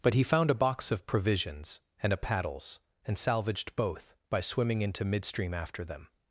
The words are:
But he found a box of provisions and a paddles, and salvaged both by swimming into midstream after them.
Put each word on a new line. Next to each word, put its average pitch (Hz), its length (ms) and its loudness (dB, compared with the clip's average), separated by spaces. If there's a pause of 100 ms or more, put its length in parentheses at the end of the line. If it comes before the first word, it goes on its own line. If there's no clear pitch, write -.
But 120 120 4
he 131 100 6
found 160 260 4
a 139 60 4
box 131 360 0
of 101 140 -2
provisions 92 760 0 (200)
and 101 120 2
a 95 40 0
paddles, 82 640 -4 (260)
and 101 120 0
salvaged 113 580 0
both - 400 -4 (140)
by 104 100 0
swimming 117 420 0
into 101 240 -2
midstream 98 480 0
after 85 300 -6
them. 76 260 -10 (200)